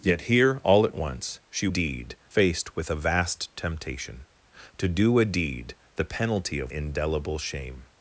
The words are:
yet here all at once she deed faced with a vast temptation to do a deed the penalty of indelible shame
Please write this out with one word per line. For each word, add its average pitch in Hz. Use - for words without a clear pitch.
yet 87
here 131
all 101
at -
once 71
she -
deed 76
faced -
with -
a 80
vast 85
temptation 67
to 98
do 107
a 113
deed 71
the 80
penalty 101
of 64
indelible 76
shame 64